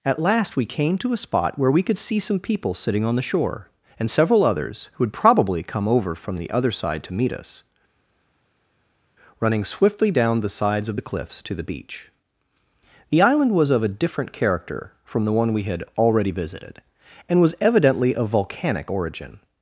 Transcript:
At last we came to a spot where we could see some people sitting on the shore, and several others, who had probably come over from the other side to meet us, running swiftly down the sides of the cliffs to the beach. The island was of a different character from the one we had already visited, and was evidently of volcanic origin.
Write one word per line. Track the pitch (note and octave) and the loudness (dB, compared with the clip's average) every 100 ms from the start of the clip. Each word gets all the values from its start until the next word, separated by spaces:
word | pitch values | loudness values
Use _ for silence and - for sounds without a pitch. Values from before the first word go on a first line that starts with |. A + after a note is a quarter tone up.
At | C3+ C3+ | -2 0
last | E3 A3+ G3 | 0 0 0
we | - | -4
came | A2+ - D3+ F#3 | -4 -2 -2 0
to | B3 | -2
a | A#3+ | -4
spot | - G2 F2 - | -2 -2 -2 0
where | C3 | 2
we | D3 | 2
could | F#3+ G3 | 0 -4
see | - G#3+ | -2 -4
some | - G3 | -2 -4
people | - G#3 G2 | -2 -4 -2
sitting | F2+ - G#2 | -4 -2 0
on | A2 | 0
the | A#2+ | -2
shore, | B2 F3+ G#2+ - - _ _ _ | -2 -2 -2 -4 -14 _ _ _
and | A2+ | -2
several | - E3+ A3+ | 2 4 4
others, | C#3+ E2+ A#1+ - - | 4 2 -4 -8 -16
who | - | -2
had | A#2+ | -2
probably | - G#3+ A3+ G2 E2+ | 4 4 4 2 -2
come | - G#2+ G#2 | -4 -4 2
over | B2 F#2 | 0 0
from | E2 - F2+ | -8 -6 -6
the | E2+ | -4
other | A#2+ B2+ | -2 -2
side | - E2 D#2 | -2 -4 -4
to | - | -6
meet | F#2 B2 | -4 -2
us, | - - - _ _ _ _ _ _ _ _ _ _ _ _ _ _ _ _ - _ | -4 -10 -16 _ _ _ _ _ _ _ _ _ _ _ _ _ _ _ _ -20 _
running | A2 A2 | 0 0
swiftly | G2+ - G3+ G3+ G#3 | -2 2 2 2 0
down | D3+ A#2 A#2 | 2 2 0
the | G2+ | -2
sides | - G#2 G#2 G#2 | -2 0 0 -2
of | |
the | G#2 | -6
cliffs | - F2 - - | -6 -8 -6 -12
to | - | -8
the | F2 | -8
beach. | E2 D#2 - - - _ _ _ _ _ _ _ _ _ _ | -6 -8 -10 -18 -20 _ _ _ _ _ _ _ _ _ _
The | D#3 | 4
island | G3+ D4 C4+ | 6 4 2
was | F#3 C#3+ | 2 4
of | B2 | 2
a | G#2+ | 0
different | G2+ E3 - B2+ | -2 -4 -4 -8
character | - A2+ F2 - A#1 - _ | -2 0 0 -4 -10 -12 _
from | _ A#2 | _ -2
the | G#2+ | 0
one | A2 A#2 | 2 2
we | G#2+ | 0
had | G2+ F2 - - | -2 -6 -6 2
already | A2+ A2 G2 | 4 4 0
visited, | F2+ D#2+ F2 - - _ _ - - - | -2 -6 -8 -16 -20 _ _ -20 -20 0
and | F3 | 4
was | E3 - | 4 4
evidently | A#3+ A#3 C#3 A2 B2+ | 2 6 4 4 0
of | - A2+ | 0 0
volcanic | G#2+ F#2+ - E3 F2 - | 0 0 -4 -4 -4 -4
origin. | G2 E2 - C2+ G#1+ _ _ | -4 -4 -8 -16 -18 _ _